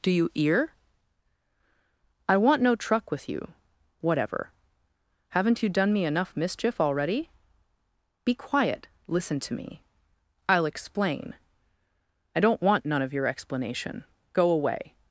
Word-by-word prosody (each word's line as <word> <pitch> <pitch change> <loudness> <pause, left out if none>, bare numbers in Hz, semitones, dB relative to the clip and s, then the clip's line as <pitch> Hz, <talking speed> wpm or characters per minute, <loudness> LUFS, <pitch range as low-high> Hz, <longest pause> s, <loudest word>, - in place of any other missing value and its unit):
Do - - +1
you 170 -2 +3
'ear? 160 - +2 1.5
I 190 - +6
want 250 +7 +5
no 245 -1 +6
truck 220 -3 -1
with 145 -3 -6
you - - -7 0.5
whatever. 165 -3 -1 0.8
Haven't 225 +6 +2
you 220 - +2
done 195 +2 +3
me 200 -4 +2
enough 170 +5 -1
mischief 185 +7 -1
already?" 155 - 0 1.0
"Be 245 - +3
quiet; 275 0 0 0.2
listen 165 -4 -1
to - - -5
me. - - -10 0.7
I'll 180 -4 +6
explain." 200 +6 -3 1.0
"I - - +3
don't 220 -3 +4
want 205 +2 +4
none 145 -2 0
of 135 +1 -6
your 135 -1 0
explanation. 130 -2 -5 0.3
Go 175 -1 +5
away." 155 -5 -1
185 Hz, 130 wpm, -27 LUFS, 150-220 Hz, 1.5 s, I